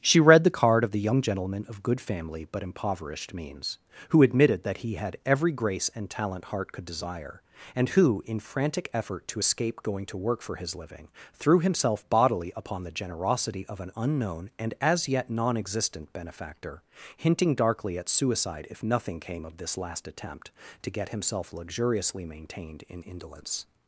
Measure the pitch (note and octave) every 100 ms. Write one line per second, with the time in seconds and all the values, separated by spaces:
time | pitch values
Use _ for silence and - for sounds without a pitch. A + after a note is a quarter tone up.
0 | - E3+ D#3 E3 E3 - A#2 A2+ A2 G#2
1 | G#2 C3 B2+ F#2+ F#2 G2 G#2+ G2+ G#2+ B2
2 | - F#2 E2 D#2+ D#2 G2+ F#2 - G#2 F2
3 | D2+ D2+ - F2 D2+ C#2+ - - _ -
4 | - D#3+ C3 B2+ C#3+ F#2+ G2+ F#2+ A#2 F#2+
5 | F#2+ - C3+ C#3 E3+ C#3 A2 F#2+ - A#2
6 | G2+ - G#2 F#2 - G2+ F#2+ - F2 E2
7 | F2 F2 C#2+ - _ - - - B2+ F#3+
8 | E3 G2+ - A2 - C3+ D3 F3 - A#2
9 | - F#2 - G#2+ F#2+ - A#2 - A2 G2
10 | G2 F#2+ G#2 A#2 - E2+ F2 F2+ D#2+ D2
11 | D2+ - - _ C#3+ F3 F3+ E3 B2 G#2+
12 | _ A2 B2 F#2 E2+ G#2 - F#2+ F2+ D#2+
13 | F#2 E2 F#2+ B2 - F#2+ - G2 F2+ -
14 | A#2+ D3+ G#2+ E2 F#2+ - A2+ - C#3+ F3
15 | - C3 B2 A2+ A#2 A#2 F#2+ G#2 - E2
16 | D2+ F#2 E2 - D#2 - D#2+ C#2+ _ -
17 | - - E3 E3 F3+ C3 A#2 A2+ G2 F2
18 | - - C3+ A2+ F#2+ D#2 D2 - A2 A#2+
19 | - E2+ - E2 D#2+ E2 E2+ - F2 E2
20 | - - - - - _ - - - G#2
21 | G2 G#2+ - G2+ E2+ F2 E2+ E2 A#2+ A2
22 | - F#2+ E2+ D#2 D#2 - D#2+ D#2 - F2+
23 | F2+ F2+ D#2+ D2+ - - - _